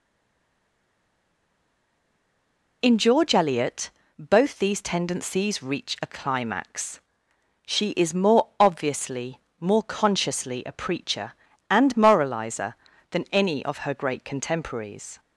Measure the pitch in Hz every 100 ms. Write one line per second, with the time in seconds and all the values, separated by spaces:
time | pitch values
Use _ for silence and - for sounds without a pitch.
0 | _ _ _ _ _ _ _ _ _ _
1 | _ _ _ _ _ _ _ _ _ _
2 | _ _ _ _ _ _ _ _ 254 226
3 | 226 269 339 208 156 123 123 - - _
4 | _ - 151 202 269 - 196 208 - 175
5 | 175 175 - 190 208 196 131 139 - -
6 | - - 143 131 117 92 - - - -
7 | _ _ _ _ _ _ - - 208 -
8 | 170 175 196 226 - _ 202 165 151 139
9 | - 127 123 131 _ _ 170 220 - -
10 | 214 196 - - 131 123 - - - 175
11 | - - 101 _ _ _ _ 202 277 240
12 | 214 202 139 113 113 - 101 - _ _
13 | _ 175 - 196 196 139 - 147 143 135
14 | 135 127 - 139 - 165 151 120 107 101
15 | - - _